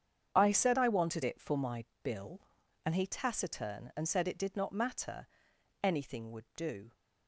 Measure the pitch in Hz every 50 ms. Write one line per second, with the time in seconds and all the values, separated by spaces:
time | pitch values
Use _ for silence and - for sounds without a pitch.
0 | _ _ _ _ _ _ _ - 202 208 202 - - 247 247 262 254 240 208 190
1 | 165 165 - 170 135 120 - - - - 151 139 135 123 120 117 113 _ _ _
2 | _ 135 113 98 98 113 170 196 - _ _ _ _ _ _ _ _ 165 165 185
3 | 190 - - - - 247 220 - - 165 - - 117 104 101 110 110 127 - 160
4 | 160 156 - 185 170 117 92 - 190 196 _ 202 196 - 190 202 233 254 - -
5 | - - 110 117 127 _ _ _ _ _ _ _ _ _ _ _ - 196 175 147
6 | 135 - - 117 113 113 117 113 - _ _ - 165 156 120 98 104 113 _ _
7 | _ _ _ _ _